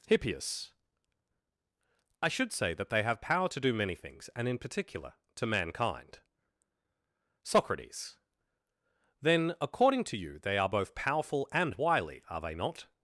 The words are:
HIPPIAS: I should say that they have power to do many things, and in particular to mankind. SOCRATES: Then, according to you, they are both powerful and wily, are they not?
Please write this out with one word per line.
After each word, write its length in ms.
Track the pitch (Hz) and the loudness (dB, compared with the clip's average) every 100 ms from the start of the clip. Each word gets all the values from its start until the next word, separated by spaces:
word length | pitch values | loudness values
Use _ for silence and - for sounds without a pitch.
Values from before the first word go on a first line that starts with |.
| - | 4
HIPPIAS: 640 | 220 226 67 - - - _ _ _ _ _ _ _ _ _ _ _ _ _ _ _ | 4 4 -4 -6 -8 -10 _ _ _ _ _ _ _ _ _ _ _ _ _ _ _
I 60 | 165 | -2
should 240 | - 254 | 0 -2
say 220 | - 92 | 0 -2
that 160 | 82 98 | 0 0
they 140 | 110 | 2
have 180 | 110 113 | 2 -2
power 260 | - 170 185 | 0 2 2
to 120 | - | 2
do 140 | 131 | 2
many 220 | 113 98 85 | 2 0 -2
things, 340 | 69 67 - | -10 -16 -12
and 140 | - 120 | -4 -4
in 100 | 123 | -4
particular 560 | 127 - - 85 67 _ _ - | -6 -6 -6 -10 -12 _ _ -6
to 100 | 117 | 0
mankind. 760 | 107 85 - 117 65 - - _ _ _ _ _ _ _ _ _ _ _ _ | 0 -2 -2 -2 -2 -12 -20 _ _ _ _ _ _ _ _ _ _ _ _
SOCRATES: 760 | - 214 - 80 - - - - _ _ _ _ _ _ _ _ _ _ | 2 2 2 -6 -6 -14 -14 -16 _ _ _ _ _ _ _ _ _ _
Then, 340 | 147 165 165 - | 4 4 2 -2
according 440 | 143 - 262 262 214 | -6 4 4 4 -2
to 120 | 110 | -6
you, 200 | 80 73 | -8 -6
they 200 | 98 98 | 0 2
are 120 | 95 | 2
both 240 | 104 95 | 2 0
powerful 540 | - 135 151 - 147 139 | -4 -2 0 0 -4 -2
and 240 | 156 170 120 | 0 -2 0
wily, 460 | 156 156 80 65 - | 2 2 0 -10 -10
are 100 | 82 | -6
they 140 | 80 | -6
not? 320 | 80 123 170 - _ | -4 -4 -4 -20 _